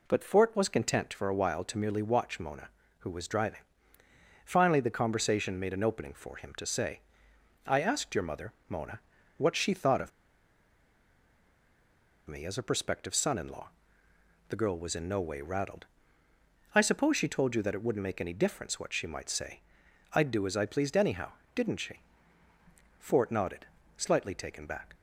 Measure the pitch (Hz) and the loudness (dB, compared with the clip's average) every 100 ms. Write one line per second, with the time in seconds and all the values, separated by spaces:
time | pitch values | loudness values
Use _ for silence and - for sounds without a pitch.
0 | _ 123 - 196 220 208 196 - 110 113 | _ -2 4 6 6 2 2 2 2 0
1 | - - 98 98 92 80 92 107 107 104 | -2 -4 -2 2 2 0 -4 -2 -2 -2
2 | 107 120 - - 80 71 - _ _ _ | 2 0 0 -8 -10 -10 -16 _ _ _
3 | - 85 85 107 107 - _ _ _ _ | -8 -8 -2 0 0 -4 _ _ _ _
4 | _ - - - - 180 180 147 117 - | _ -20 -20 -20 0 4 6 4 2 0
5 | 117 110 - 107 - 92 95 95 110 - | 0 2 2 2 0 -4 -4 0 0 0
6 | 71 71 - - - - - - 95 - | -12 -12 -14 -14 -14 -10 -6 -2 -4 -6
7 | _ _ - _ _ _ - 139 180 294 | _ _ -20 _ _ _ 0 2 2 -2
8 | - 107 85 73 90 _ _ 87 - - | -2 -2 -2 -6 -10 _ _ -6 -6 -10
9 | _ _ _ _ 147 - - 190 139 120 | _ _ _ _ 0 2 0 2 4 4
10 | - _ _ _ _ _ _ _ _ _ | 0 _ _ _ _ _ _ _ _ _
11 | _ _ _ _ _ _ _ _ _ _ | _ _ _ _ _ _ _ _ _ _
12 | _ _ - 73 82 101 - 143 - 87 | _ _ -14 -8 -6 -6 -2 -2 0 -4
13 | - - 156 123 67 - - _ _ _ | -2 -2 0 -2 -4 -10 -14 _ _ _
14 | _ _ _ _ _ 98 110 85 85 85 | _ _ _ _ _ -2 0 0 -4 -6
15 | 85 101 82 71 76 95 95 - - _ | -2 -2 -2 -6 -4 -2 -2 -8 -20 _
16 | _ _ _ _ _ _ _ 208 214 - | _ _ _ _ _ _ _ 4 4 2
17 | 294 285 147 - 131 117 101 95 117 104 | 2 2 0 2 2 2 0 0 -2 -2
18 | 95 - 87 87 196 - - - - - | -2 -2 -6 2 0 0 -10 -8 -4 -6
19 | 87 71 - - 69 - _ _ _ _ | -4 -8 -6 -6 -6 -12 _ _ _ _
20 | _ 156 147 113 98 98 107 - 143 190 | _ 2 4 2 2 0 0 0 2 2
21 | 202 87 78 - _ - 226 107 - - | 2 0 -8 -12 _ -2 -2 -2 -6 -12
22 | _ _ _ _ _ _ - - _ _ | _ _ _ _ _ _ -20 -20 _ _
23 | - 151 113 113 90 - - _ - - | 2 4 4 2 0 -4 -18 _ -20 -10
24 | - 165 - 90 80 - 76 73 - - | 2 2 2 -8 -10 -10 -10 -10 -10 -20